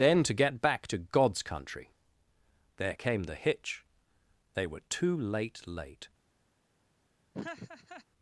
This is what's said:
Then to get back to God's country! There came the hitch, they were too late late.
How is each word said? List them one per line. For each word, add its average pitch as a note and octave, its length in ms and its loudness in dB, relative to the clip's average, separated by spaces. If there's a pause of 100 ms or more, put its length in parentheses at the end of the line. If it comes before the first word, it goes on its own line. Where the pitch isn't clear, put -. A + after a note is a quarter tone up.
Then D#3 220 8
to B2 100 2
get C3 300 2
back - 240 0
to A2 100 -2
God's A2 460 2
country! - 480 -10 (840)
There F#2 180 -2
came A2 300 -2
the D#2+ 100 -8
hitch, - 500 -4 (680)
they F#2+ 120 -2
were D#2+ 220 -10
too F3+ 260 0
late A2 540 -4
late. D#2+ 400 -10 (2250)